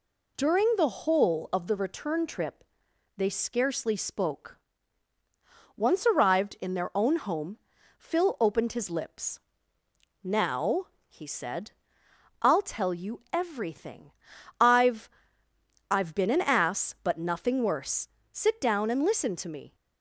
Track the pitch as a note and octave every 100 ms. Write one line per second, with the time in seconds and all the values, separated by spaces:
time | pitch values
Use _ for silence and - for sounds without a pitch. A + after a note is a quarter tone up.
0 | _ _ _ - C#4+ F4+ A4 G#4 D4 -
1 | - D#4+ G#3 D#3+ - F#3 F3 G3+ F#3+ -
2 | - E4 E4 - D3+ _ _ _ _ _
3 | _ - G3 - - A#3+ C4+ B3+ A3+ G#3
4 | - - F3 C#3 - - _ _ _ _
5 | _ _ _ _ _ - - - A3 F#4
6 | A#4+ E4 G3+ F#3 G3+ - F#3 F#3 F3+ G3+
7 | A#3 E4 G3+ D#3+ D#3 G#3+ _ _ _ _
8 | - D#4+ G4 - G#3+ G#3+ A#3 A#3+ G3+ E3
9 | - - - - _ _ _ _ _ _
10 | _ _ F#3 G#3 E3+ B2+ E3 D#4+ - _
11 | _ - D3 - B2+ C#3+ A3 _ _ _
12 | _ _ _ _ - G4+ - - F#3 F3
13 | F#3+ A#3+ _ E4+ F4 C4 F3 - D3+ A2+
14 | D3 _ _ - - _ A#3+ B3 B3 A3
15 | - _ _ _ _ _ _ _ _ G3
16 | F3 F3+ F#3+ D#4 - A#3+ E3 G3+ - -
17 | F3+ E3 E3+ F3 B3 C4 A3 D3+ - -
18 | - _ _ - A4 A4 A#3+ G#3 G#3+ B3+
19 | E4 A4 B3+ E3+ E3+ D3+ C3 _ _ _